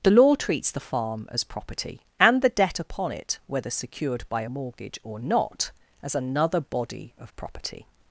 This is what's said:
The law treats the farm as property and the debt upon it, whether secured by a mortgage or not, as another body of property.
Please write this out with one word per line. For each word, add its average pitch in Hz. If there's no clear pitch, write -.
The 196
law 262
treats -
the -
farm 110
as 120
property -
and 240
the 262
debt -
upon 180
it, -
whether 135
secured 127
by 113
a 113
mortgage 123
or 110
not, -
as 143
another 147
body 113
of -
property. -